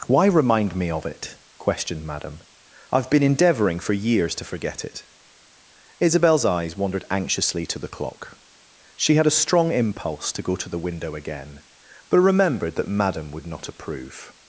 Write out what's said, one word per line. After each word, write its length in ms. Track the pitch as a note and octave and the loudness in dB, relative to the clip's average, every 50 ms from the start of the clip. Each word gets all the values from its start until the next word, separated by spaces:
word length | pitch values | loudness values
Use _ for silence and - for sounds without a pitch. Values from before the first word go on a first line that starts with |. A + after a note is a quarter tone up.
| - | 2
"Why 180 | - B2 D3 F#3 | 4 4 6 6
remind 500 | G#3 F3+ E3 C3+ B2 A2+ A2 G#2+ F#2+ E2 | 6 6 4 4 4 4 2 2 0 0
me 140 | F#2 F2+ E2+ | -2 -2 0
of 160 | E2 D#2+ - | -2 -4 -4
it?" 320 | E2 D#2 - - - - - _ _ _ _ | -8 -10 -10 -14 -14 -14 -18 _ _ _ _
questioned 480 | - - E2+ - - - F2 D#2 D#2 | 0 0 0 0 -4 -6 -6 -8 -8
Madame. 340 | D#2 D2+ D2 C#2+ D2+ D2 D#2 - _ _ _ _ _ - - - _ | -8 -8 -8 -8 -10 -14 -14 -20 _ _ _ _ _ -20 -20 -6 _
"I've 200 | - C3 B2 - | 0 0 2 4
been 140 | D3 D3 C#3+ | 2 4 4
endeavouring 560 | C#3 C#3+ C3 F3 F3 D#3 A#2 G#2+ F#2 E2+ F2 | 4 4 4 4 4 4 4 2 2 0 -2
for 120 | - - | -2 -2
years 420 | G#2 G2+ G#2 A#2 A#2+ G2+ E2+ D#2 - | -2 0 2 2 2 2 2 0 -2
to 100 | - - | -8 -8
forget 400 | - - E2 E2+ D#2 - - - | -10 -10 -6 -6 -6 -6 -6 -12
it." 200 | E2+ - - - _ _ _ _ _ _ _ _ _ _ _ _ _ _ _ _ _ - _ | -12 -12 -16 -18 _ _ _ _ _ _ _ _ _ _ _ _ _ _ _ _ _ -4 _
Isabel's 460 | F3 E3+ D#3 E3+ E3 E3 D#3+ D3 A#2+ | 0 2 4 4 4 4 4 4 4
eyes 320 | G2+ F2+ E2+ E2+ E2+ F2 | 2 2 0 -2 -4 -4
wandered 260 | F#2+ G2 F#2+ F#2 F#2+ - - | -4 -4 -2 -2 -4 -2 -2
anxiously 560 | F#2+ G2 F#2 - - - - - - F2 E2+ | -2 -2 -2 -2 -2 -2 -2 -2 -2 -4 -6
to 140 | - - D#2 | -6 -6 -8
the 100 | - - | -8 -10
clock. 500 | - - D2+ C2 - - - - - - _ _ _ _ _ _ _ _ _ - _ | -8 -8 -8 -8 -8 -12 -18 -18 -18 -20 _ _ _ _ _ _ _ _ _ -20 _
She 200 | - - - D#3 | -4 2 4 4
had 120 | D3+ D#3 | 4 4
a 140 | D3+ D3 - | 4 2 2
strong 300 | - - - F3 E3 E3 | 2 4 4 4 4 4
impulse 600 | - B2 A#2 G#2+ G2 - - E2 D2+ - - - - | 2 0 0 0 -2 -4 -6 -8 -6 -6 -6 -6 -6
to 80 | - | -4
go 140 | F2 F#2 F#2 | -2 -2 -2
to 140 | F2+ - F#2 | -2 -4 -6
the 100 | F2 F2 | -6 -4
window 360 | E2 F2 E2+ E2 E2+ D#2+ D2+ | -4 -4 -6 -6 -8 -8 -8
again, 480 | D#2 D2 D#2+ D2+ C#2+ C#2+ C#2+ D2 C#2+ - _ _ _ _ - - - - _ | -8 -8 -8 -10 -10 -12 -14 -16 -20 -20 _ _ _ _ -20 -20 -20 -4 _
but 100 | - F3+ | 4 4
remembered 560 | F3+ F#3+ F#3+ F#3+ G3 E3+ C3+ F#2+ E2+ E2 D#2+ | 6 6 4 4 4 2 2 0 -2 -2 -2
that 120 | - - | -4 -4
Madame 440 | F2+ G2+ G2+ G2+ F#2+ F2 E2+ D#2 D2+ | -2 0 0 2 0 0 -2 -8 -8
would 140 | D2 D#2 D2 | -10 -10 -8
not 220 | E2+ E2 D2+ - | -8 -10 -10 -12
approve. 680 | - - - - - D2+ C2+ C2 C2 - - - - - _ _ | -14 -14 -12 -10 -10 -8 -8 -10 -14 -16 -18 -18 -20 -20 _ _